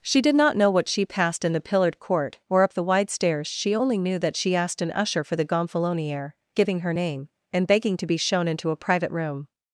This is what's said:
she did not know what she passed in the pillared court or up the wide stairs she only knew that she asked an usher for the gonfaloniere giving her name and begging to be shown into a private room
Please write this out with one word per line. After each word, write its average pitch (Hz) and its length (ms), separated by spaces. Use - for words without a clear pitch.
she - 180
did 294 140
not 294 220
know 202 140
what 185 180
she 196 160
passed 170 400
in 165 80
the 160 80
pillared 185 380
court 156 400
or 185 140
up 190 100
the 180 100
wide 190 260
stairs 156 380
she - 280
only 247 220
knew 185 220
that 165 160
she 180 200
asked 175 260
an 165 100
usher 190 320
for - 120
the 156 100
gonfaloniere 165 880
giving 196 240
her 170 140
name 156 360
and 180 160
begging 202 300
to 180 80
be 165 120
shown 175 300
into 160 220
a 156 60
private 175 360
room 147 360